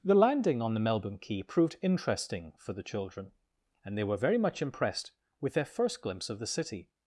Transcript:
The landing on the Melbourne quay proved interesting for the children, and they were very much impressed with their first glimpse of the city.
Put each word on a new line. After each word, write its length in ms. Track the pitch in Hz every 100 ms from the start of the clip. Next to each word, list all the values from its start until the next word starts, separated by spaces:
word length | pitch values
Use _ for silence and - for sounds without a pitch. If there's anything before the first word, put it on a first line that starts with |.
The 120 | 185
landing 480 | 202 226 285 214 123
on 100 | 113
the 60 | 110
Melbourne 400 | 110 113 98 101
quay 240 | - 101
proved 320 | - - 165 -
interesting 680 | 190 180 - 101 - 92 80 _
for 160 | -
the 120 | 98
children, 480 | - 107 98 98 98 _ _ _ _ _
and 140 | 101 104
they 60 |
were 120 | 101 101
very 220 | 131 233
much 240 | 202 -
impressed 500 | 147 - 113 - - _ _ _
with 140 | 135
their 120 | - 143
first 360 | - 233 -
glimpse 280 | 104 92 -
of 80 | 107
the 80 | -
city. 420 | - 156 98 - _